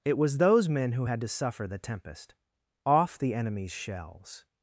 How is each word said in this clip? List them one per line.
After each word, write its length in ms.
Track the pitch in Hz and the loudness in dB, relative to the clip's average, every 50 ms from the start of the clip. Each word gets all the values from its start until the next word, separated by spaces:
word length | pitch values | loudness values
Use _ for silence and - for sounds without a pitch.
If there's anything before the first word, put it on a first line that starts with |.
| _ | _
It 140 | 143 139 | 0 2
was 220 | 135 151 147 139 139 | 2 2 2 4 4
those 280 | 175 190 220 233 208 | 6 6 6 6 4
men 260 | 160 151 139 131 123 120 | 2 0 0 0 0 0
who 120 | 131 127 | -2 -2
had 160 | 117 120 113 | -2 -2 -4
to 60 | 117 | -4
suffer 400 | 110 - - 147 123 - - 107 | -6 -4 -4 -4 -4 -4 -6 -8
the 120 | 92 98 95 | -6 -6 -8
tempest 560 | - - 113 95 _ 80 78 - - _ _ _ _ _ _ _ _ _ _ _ _ | -8 -8 -8 -8 _ -14 -16 -16 -18 _ _ _ _ _ _ _ _ _ _ _ _
off 340 | 139 143 156 175 170 - - | 4 4 4 4 2 -2 -4
the 140 | 143 131 107 | -2 -2 0
enemy's 400 | 117 117 110 104 101 95 90 - | 0 -2 -2 -2 -4 -6 -8 -10
shells. 720 | - - - 98 90 82 78 87 87 98 - - - _ _ _ _ | -10 -10 -8 -8 -10 -10 -12 -16 -20 -18 -18 -20 -20 _ _ _ _